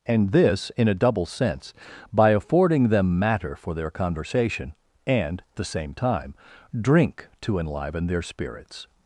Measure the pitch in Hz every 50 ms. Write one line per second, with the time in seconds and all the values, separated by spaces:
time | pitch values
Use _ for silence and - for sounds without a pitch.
0 | _ - 117 110 101 95 101 170 175 107 90 - - - - - 117 107 98 92
1 | 123 120 117 101 87 - - - 131 110 71 71 - - _ - - - - -
2 | - - - 107 110 110 107 101 - - 160 170 185 175 160 143 123 110 110 101
3 | 95 92 87 87 101 110 113 101 - 73 69 - - 90 82 80 80 78 _ -
4 | 95 87 82 78 76 - - 127 117 110 - - - - - _ _ _ _ _
5 | _ 131 131 117 85 76 90 90 _ _ _ - 90 - - 82 78 71 71 -
6 | 123 127 110 80 - - - _ - - - - - _ - 120 101 131 143 175
7 | 143 - - - - _ _ _ - - 104 87 80 78 73 73 71 73 80 82
8 | 85 87 90 85 82 - - - - 64 57 - - _ - - - _ _ _
9 | _